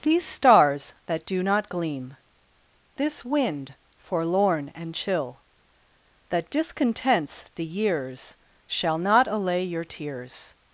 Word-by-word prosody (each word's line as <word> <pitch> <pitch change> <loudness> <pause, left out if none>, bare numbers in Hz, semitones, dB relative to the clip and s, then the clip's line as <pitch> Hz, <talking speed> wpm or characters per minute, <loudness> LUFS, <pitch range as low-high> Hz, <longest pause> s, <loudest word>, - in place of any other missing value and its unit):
These 320 +3 +4
stars 145 - +6
that 160 -1 -4
do 185 -1 -1
not 205 +2 +1
gleam, 145 -6 -6 0.8
This 295 +1 -3
wind, 240 - -2 0.2
forlorn 170 -3 0
and 165 0 -10
chill, 165 -9 -3 0.9
That 170 -2 -2
discontents 255 - 0
the 165 - -5
years, 160 -8 -3 0.3
Shall 160 -1 0
not 215 +9 +5
allay 185 -4 -1
your 170 -2 -4
tears. 140 -6 -8
175 Hz, 110 wpm, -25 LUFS, 155-215 Hz, 0.9 s, stars